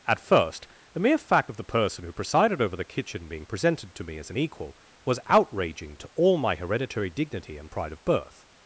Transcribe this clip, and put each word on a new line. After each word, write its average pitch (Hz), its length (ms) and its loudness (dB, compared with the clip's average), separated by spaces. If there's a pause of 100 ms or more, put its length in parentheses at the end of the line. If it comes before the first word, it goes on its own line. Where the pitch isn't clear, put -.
At 113 140 2
first, 92 480 2 (260)
the 160 60 -6
mere 262 180 4
fact - 340 2
of 110 80 -10
the 107 60 -12
person 101 400 0
who 85 100 -10
presided 151 480 0
over 95 140 0
the 87 100 -6
kitchen 87 440 -8
being 78 160 -10
presented 151 500 -2
to - 80 -12
me 80 140 -10
as 78 140 -12
an 98 80 -4
equal, 117 400 -6 (280)
was 127 220 -2
outraging 87 720 0
to - 180 -18
all 180 220 4
my 110 180 0
hereditary 101 560 -4
dignity 107 460 -6
and 73 140 -16
pride 80 220 -6
of 78 120 -16
birth. - 420 -2 (180)